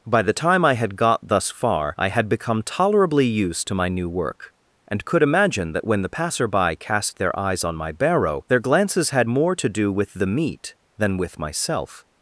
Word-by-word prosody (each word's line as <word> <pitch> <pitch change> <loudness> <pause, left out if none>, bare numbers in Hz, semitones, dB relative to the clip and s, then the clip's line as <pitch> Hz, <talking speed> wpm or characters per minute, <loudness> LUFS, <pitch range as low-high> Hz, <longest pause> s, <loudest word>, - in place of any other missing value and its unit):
By 115 -1 +3
the 110 - +1
time 175 - +3
I 140 - +6
had 115 -5 -3
got 115 +3 +2
thus - - +1
far, - - -1
I 95 - 0
had 115 +2 0
become 110 +1 -2
tolerably 180 - +3
used 105 -7 -1
to 100 - -3
my 90 -1 0
new 90 -1 -4
work, 90 +1 -6 0.3
and 105 0 -5
could 170 - +1
imagine 150 - +3
that - - -4
when 110 -2 +1
the 95 - -4
passer 165 -6 -2
by 95 -6 +1
cast - - -2
their - - -1
eyes 95 -2 -1
on 85 -1 -3
my 80 0 -6
barrow, 75 - 0
their 125 - +4
glances 165 - +2
had 120 -4 +2
more 150 +10 +1
to - - -1
do 105 -2 -1
with 100 +1 -3
the 100 - -2
meat 135 +7 -4 0.2
than 100 -3 0
with 90 -2 -6
myself. 75 -2 -4
110 Hz, 210 wpm, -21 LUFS, 95-145 Hz, 0.3 s, I